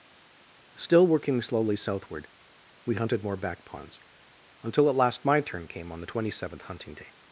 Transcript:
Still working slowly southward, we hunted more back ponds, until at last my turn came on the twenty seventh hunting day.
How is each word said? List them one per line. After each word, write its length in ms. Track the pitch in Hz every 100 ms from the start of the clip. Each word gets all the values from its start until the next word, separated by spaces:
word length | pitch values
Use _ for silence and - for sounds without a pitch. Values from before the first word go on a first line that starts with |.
| _ - - - - - - -
Still 300 | - 170 180
working 340 | 160 - 127
slowly 360 | - 117 110 101
southward, 500 | - 98 - 80 76 - - - - -
we 120 | - 104
hunted 260 | 110 113
more 140 | 104 98
back 260 | 95 85
ponds, 380 | - 73 73 - - - - - - -
until 280 | 117 127 147
at 60 |
last 300 | 131 123 -
my 140 | 147 147
turn 300 | 143 87 80
came 240 | 90 85
on 80 | 82
the 60 |
twenty 260 | 87 117 110
seventh 320 | - 87 80
hunting 320 | - 87 -
day. 180 | 76 - - -